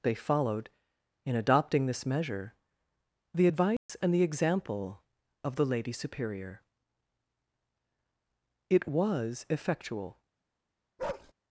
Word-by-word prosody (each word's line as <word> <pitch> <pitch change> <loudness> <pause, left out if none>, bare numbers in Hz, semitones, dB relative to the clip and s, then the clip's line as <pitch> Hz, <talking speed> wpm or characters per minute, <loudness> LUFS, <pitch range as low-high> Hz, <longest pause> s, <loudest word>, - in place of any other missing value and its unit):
They 120 -3 +2
followed, 120 -4 0 0.6
in 130 - -1
adopting 135 +5 +4
this 125 -1 -2
measure, 120 -8 -2 0.8
the 180 +1 +6
advice 180 +7 +2
and 180 -1 +3
the 175 - +5
example 150 - 0 0.4
of 140 -3 -4
the 150 - +4
lady 120 -2 -2
superior. 105 -5 -7 2.1
It 185 -2 +5
was 150 - 0
effectual. 140 - -3
135 Hz, 95 wpm, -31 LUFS, 115-165 Hz, 2.1 s, the